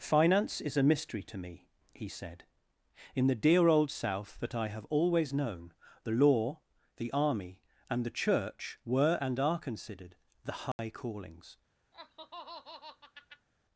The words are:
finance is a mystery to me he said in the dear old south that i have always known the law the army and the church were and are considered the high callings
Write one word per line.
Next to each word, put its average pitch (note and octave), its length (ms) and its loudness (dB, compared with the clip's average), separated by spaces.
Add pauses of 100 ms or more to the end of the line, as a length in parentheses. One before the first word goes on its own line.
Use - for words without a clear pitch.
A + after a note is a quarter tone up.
finance E3+ 600 2
is - 160 -2
a C3+ 60 4
mystery C#3+ 380 2
to - 160 -12
me F2+ 300 -10 (260)
he G#2 160 -8
said E2+ 360 -12 (680)
in C3 140 2
the B2 140 0
dear E3+ 260 6
old D#3 240 4
south G#2 480 -4
that - 160 -6
i A2+ 120 -2
have G#2+ 180 -8
always E3 460 2
known G#2 440 -4 (280)
the A2+ 80 -2
law B2+ 480 4 (380)
the A#2 140 -6
army A#2 520 -2 (260)
and A#2+ 160 -2
the - 140 -6
church - 640 -2
were C#3+ 360 2
and B2+ 180 -2
are D#3+ 200 0
considered F#2+ 580 -10 (260)
the - 240 -8
high A#2 220 -6
callings G2 680 -10 (2250)